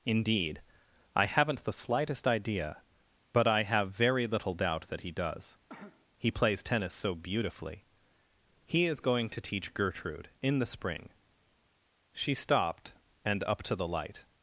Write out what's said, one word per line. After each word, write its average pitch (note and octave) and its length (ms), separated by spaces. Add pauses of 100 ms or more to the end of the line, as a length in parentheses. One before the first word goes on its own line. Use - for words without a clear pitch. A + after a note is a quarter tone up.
"Indeed, G#2+ 560 (520)
I G2+ 120
haven't D3 400
the G#2 60
slightest C#3 540
idea, G2+ 560 (500)
but A#2 160
I G#2+ 160
have G2+ 260
very A#2+ 360
little G#2 280
doubt E2+ 340
that D2+ 140
he F2+ 100
does, - 460 (600)
he A#2 120
plays G#2+ 320
tennis G#2 320
so F#2+ 220
beautifully. E2+ 720 (800)
He F3 200
is D#3+ 140
going A#2+ 300
to - 120
teach - 320
Gertrude, E2+ 560 (120)
in C#3 160
the A#2+ 80
spring." - 440 (1000)
She - 220
stopped, G#2 600 (300)
and G2+ 200
up G2+ 180
to - 140
the F2+ 120
light. E2 380 (160)